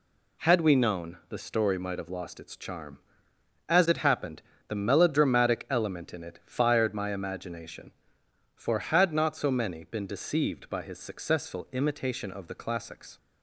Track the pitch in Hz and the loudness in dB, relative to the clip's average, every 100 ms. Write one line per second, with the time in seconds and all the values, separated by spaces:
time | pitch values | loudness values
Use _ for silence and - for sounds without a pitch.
0 | _ _ _ _ 160 180 160 135 117 92 | _ _ _ _ 4 6 8 6 4 2
1 | 85 90 _ 101 - 113 107 92 92 90 | -4 -12 _ -10 -2 2 2 2 -2 -4
2 | 85 90 90 - 87 - - 87 76 - | -4 -6 -6 -10 -14 -12 -8 -8 -10 -14
3 | _ _ _ _ _ _ - 170 165 170 | _ _ _ _ _ _ 2 4 4 4
4 | 147 127 87 78 _ _ _ 104 101 143 | 2 2 -2 -10 _ _ _ -2 2 4
5 | 175 147 143 123 120 117 - 127 107 90 | 6 6 4 4 4 2 0 -2 -2 -4
6 | 82 87 85 - _ - 120 120 110 107 | -8 -10 -10 -12 _ 0 2 4 2 -2
7 | 104 98 98 95 92 85 80 - - _ | -4 -2 -4 -6 -8 -10 -12 -14 -16 _
8 | _ _ _ _ _ _ - 110 - 165 | _ _ _ _ _ _ -2 -2 2 4
9 | 190 156 156 - 143 127 107 80 - 107 | 4 2 0 0 0 0 0 -4 -6 -6
10 | 98 98 - 156 131 87 - 95 87 90 | -4 -6 -4 0 0 -4 -6 -6 -6 -10
11 | - - - 156 - 90 - 127 147 - | -10 -10 -2 -2 -2 -8 -6 -2 -2 -2
12 | 131 120 101 98 85 - - 117 - - | -6 -4 -8 -8 -10 -8 -4 -4 -6 -16
13 | - - _ _ | -18 -20 _ _